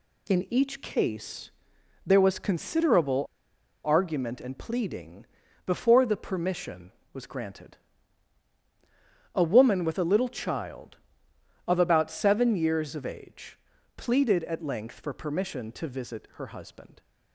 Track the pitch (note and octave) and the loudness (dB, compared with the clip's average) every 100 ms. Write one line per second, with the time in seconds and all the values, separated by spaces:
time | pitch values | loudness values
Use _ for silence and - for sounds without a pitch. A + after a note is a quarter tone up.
0 | _ _ - F#3 - A#3+ C4+ - - C4 | _ _ -2 -2 0 0 0 -4 -4 0
1 | C#3+ G#2+ - - - _ _ _ _ _ | 0 -2 -10 -14 -16 _ _ _ _ _
2 | - G3 F#3+ F#3 - E3+ - D#4+ D#4 G3+ | 2 4 4 2 -2 -2 -2 0 4 4
3 | C#3 C3 - _ _ _ _ _ D3 D#3+ | 4 0 -2 _ _ _ _ _ 2 2
4 | F#3 D3 B2 A#2+ - - - A#3+ G3+ G#2+ | 2 -2 -4 -6 -10 -10 -6 -4 -2 -6
5 | D#2+ F2+ - _ _ _ - F3 - A#3+ | -10 -18 -20 _ _ _ -4 0 6 6
6 | A#3+ G#3 - F#3 E3+ F3+ - F2+ F2 _ | 6 -2 -2 -2 -2 -4 -8 -12 -16 _
7 | _ C3+ - C3 G#2 - - - _ _ | _ -14 -10 -8 -8 -10 -20 -20 _ _
8 | _ _ _ _ _ _ _ _ _ _ | _ _ _ _ _ _ _ _ _ _
9 | _ _ _ - E3 G#3 C4+ F#3+ D#3+ D#3+ | _ _ _ -2 6 8 8 4 0 0
10 | E3+ G#3 B3 - - C3 F2+ C2+ - - | 2 2 2 -4 -4 -4 -6 -10 -16 -20
11 | _ _ _ _ _ _ - F3 E3+ E3 | _ _ _ _ _ _ -2 2 4 4
12 | D#3 - G3+ G#3 A#3+ G3+ D#3+ D#3+ D3+ D3+ | 2 0 2 4 2 2 0 0 -2 -6
13 | C3 E2 - - - - _ _ _ - | -8 -10 -14 -18 -20 -20 _ _ _ -10
14 | - C4 B3 F3+ D#3+ E3 D3+ A#2+ A2+ - | 0 2 4 2 0 -6 -4 -6 -6 -8
15 | - B2+ D#3 D#3 F#3+ C3+ A2 - D3+ B2+ | -10 -6 -4 -4 -4 -6 -8 -8 -8 -6
16 | A#2+ A2 - - B2 A2 F2 - - - | -8 -10 -12 -14 -12 -10 -14 -18 -20 -20
17 | _ _ _ | _ _ _